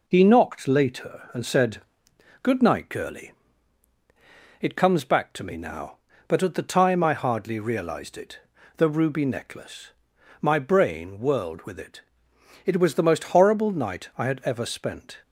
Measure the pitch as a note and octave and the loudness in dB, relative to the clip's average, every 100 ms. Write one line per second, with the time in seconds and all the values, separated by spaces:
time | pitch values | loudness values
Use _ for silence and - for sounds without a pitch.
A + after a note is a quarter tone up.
0 | _ F3+ F#3+ A#3+ G3 - - C3+ C3+ - | _ 6 8 6 4 -4 0 2 2 -2
1 | - - - - A#2 C#3 A#2+ G#2 _ _ | -16 -18 -12 -10 -2 2 0 -2 _ _
2 | _ _ _ _ - C4 A3+ A#2+ - A2 | _ _ _ _ -2 4 4 2 -4 -8
3 | D#2 D2 - _ _ _ _ _ _ _ | -8 -10 -18 _ _ _ _ _ _ _
4 | _ _ _ - _ _ D#3 - F#3 F3 | _ _ _ -20 _ _ -8 0 2 2
5 | - D3+ - - F#2 E2 E2+ D2+ C#2+ - | 2 -2 -2 -14 -12 -12 -12 -12 -12 -16
6 | _ _ _ D#3 F#3 D#3+ - F#3 F#3 F3+ | _ _ _ -2 -2 -4 -2 2 2 2
7 | D#3+ C#3 C3 A2+ G#2+ A2 G#2 A2+ E2+ D#2 | 0 -2 -2 -4 -6 -8 -4 -6 -6 -10
8 | C#2+ - - - _ _ - - D#3+ D3+ | -12 -16 -18 -20 _ _ -20 -2 0 2
9 | D#3+ D3 C#3 G2 - - - - - _ | -2 0 -4 -4 -10 -20 -20 -20 -20 _
10 | _ _ _ - D3+ D#3 C3 F#3+ C3 D#2 | _ _ _ -4 0 0 2 2 2 -2
11 | F2 G2 B2+ C3 F2 E2+ - F2+ - - | -12 -6 -2 -2 -4 -10 -14 -14 -16 -20
12 | _ _ _ _ _ - - F3+ F3 - | _ _ _ _ _ -8 -4 2 2 2
13 | E3 D#3+ - F3+ G3 G#3+ G#3+ F3 A2 F2+ | 2 2 4 6 6 4 -2 -2 -6 -6
14 | - - B2+ C3+ - A#2 A2+ - A2+ E2+ | -12 -6 -4 -4 -6 -6 -8 -6 -8 -10
15 | - - _ | -16 -20 _